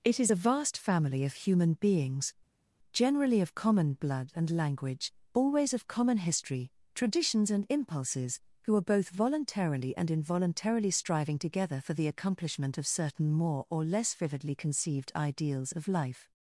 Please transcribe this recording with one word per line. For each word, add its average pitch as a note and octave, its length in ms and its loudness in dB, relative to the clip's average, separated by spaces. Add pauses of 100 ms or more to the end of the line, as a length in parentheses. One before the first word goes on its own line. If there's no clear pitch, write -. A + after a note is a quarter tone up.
It A#3 160 2
is A3+ 120 6
a G#3+ 80 6
vast B3+ 400 0
family C#3+ 480 0
of C#3 80 -2
human F3 400 2
beings, C#3+ 600 0 (580)
generally C4 480 4
of F3 160 0
common F#3 380 4
blood C3+ 420 -4
and E3 140 0
language, C#3+ 640 -2 (200)
always C#4 380 2
of B3+ 160 -4
common A#3+ 300 2
history, C#3 560 -2 (200)
traditions A3 560 0
and G3+ 200 0
impulses, C3+ 720 -4 (220)
who G#3+ 120 2
are G3+ 60 4
both G3+ 260 2
voluntarily F#3 880 -2
and E3 160 -2
involuntarily F3+ 800 0
striving D3+ 480 -2
together D#3+ 400 -4
for D#3+ 140 -6
the D#3 140 0
accomplishment D3+ 720 -4
of - 80 -6
certain D3+ 460 0
more D#3 380 0
or D#3+ 160 -2
less G3+ 280 0
vividly C#3+ 420 -4
conceived C#3+ 600 -2
ideals C#3+ 560 -2
of D#3+ 180 -6
life. D3+ 400 -2 (200)